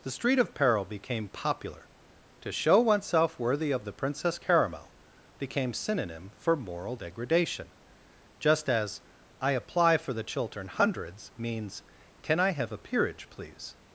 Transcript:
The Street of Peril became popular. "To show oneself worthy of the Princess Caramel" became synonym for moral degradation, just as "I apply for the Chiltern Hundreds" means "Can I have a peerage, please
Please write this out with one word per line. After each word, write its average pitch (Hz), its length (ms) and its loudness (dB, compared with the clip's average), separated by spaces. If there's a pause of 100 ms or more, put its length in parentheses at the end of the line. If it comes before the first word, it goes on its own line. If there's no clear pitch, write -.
The 135 80 -8
Street 262 280 0
of 220 160 0
Peril 110 300 4
became 107 440 -6
popular. - 600 -6 (520)
"To 104 100 -6
show 170 280 6
oneself 202 580 2
worthy 143 340 0
of 123 120 -2
the 104 100 -8
Princess 147 460 -4
Caramel" 98 580 0 (440)
became 131 340 -2
synonym 95 640 -4
for 165 180 2
moral 95 400 -6
degradation, 120 800 -2 (680)
just 151 300 4
as 110 320 0 (400)
"I 139 120 2
apply 165 460 4
for - 140 -4
the 110 120 -4
Chiltern 107 440 -6
Hundreds" 101 680 0
means 113 440 -6 (380)
"Can 160 200 0
I 190 100 2
have 139 220 -4
a 104 60 -8
peerage, 135 520 -2
please - 460 -14 (200)